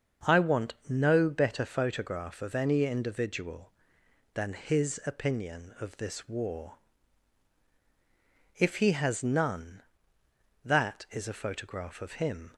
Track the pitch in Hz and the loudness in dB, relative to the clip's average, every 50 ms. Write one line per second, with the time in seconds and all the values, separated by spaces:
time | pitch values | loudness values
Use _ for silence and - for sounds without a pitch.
0 | _ _ _ _ - - 160 180 175 160 147 120 113 - - _ _ - 127 131 | _ _ _ _ 4 6 6 6 8 6 4 2 2 -2 -6 _ _ -2 0 2
1 | 143 147 160 165 165 160 143 - 143 117 - - - - - - 127 127 - - | 4 6 6 6 6 4 4 2 2 2 2 -4 -6 -2 0 0 0 0 -2 -4
2 | 107 - 92 87 87 85 - - 104 101 - 127 135 139 147 147 143 139 123 123 | -6 -6 -6 -6 -6 -8 -8 -8 -8 -4 -2 0 2 2 4 4 2 2 0 -2
3 | 117 117 101 - 120 107 - - 90 85 80 82 - - _ _ _ _ _ _ | -2 -4 -2 -2 -4 -4 -4 -8 -8 -8 -10 -10 -14 -20 _ _ _ _ _ _
4 | _ _ _ _ _ _ _ 110 104 101 95 - - - 156 151 147 143 - - | _ _ _ _ _ _ _ -4 -4 -4 -6 -10 -2 0 2 2 2 0 -4 -6
5 | - 151 - - - 143 135 117 98 85 82 85 85 90 - - 110 98 - - | -8 -8 -8 -2 -2 -2 0 0 -4 -6 -8 -12 -14 -16 -10 -10 -10 -10 -8 -8
6 | 107 92 - - - - 113 120 120 101 82 82 82 82 - _ _ _ _ _ | -8 -8 -8 -10 -12 -8 -6 -4 -4 -4 -4 -8 -10 -12 -16 _ _ _ _ _
7 | _ _ _ _ _ _ _ _ _ _ _ _ _ _ _ _ _ _ _ _ | _ _ _ _ _ _ _ _ _ _ _ _ _ _ _ _ _ _ _ _
8 | _ _ _ _ _ _ _ _ _ _ _ - 185 175 - - 214 208 165 143 | _ _ _ _ _ _ _ _ _ _ _ 2 2 2 4 4 4 4 4 4
9 | 147 131 120 - - 123 131 160 160 139 95 85 82 85 92 98 _ _ _ _ | 2 0 0 2 0 2 2 4 2 2 0 -4 -8 -12 -16 -18 _ _ _ _
10 | _ _ _ _ _ _ _ _ _ _ _ _ _ 120 147 151 123 101 - - | _ _ _ _ _ _ _ _ _ _ _ _ _ 4 4 4 4 2 -4 -8
11 | - _ - 110 98 110 104 - - 104 95 - - - - 95 87 85 - - | -16 _ -8 -6 -6 -6 -8 -6 -6 -6 -6 -6 -10 -8 -8 -8 -8 -8 -10 -10
12 | 95 90 - - 160 151 104 80 82 82 - | -12 -10 -4 -2 -2 -2 -2 -6 -10 -14 -16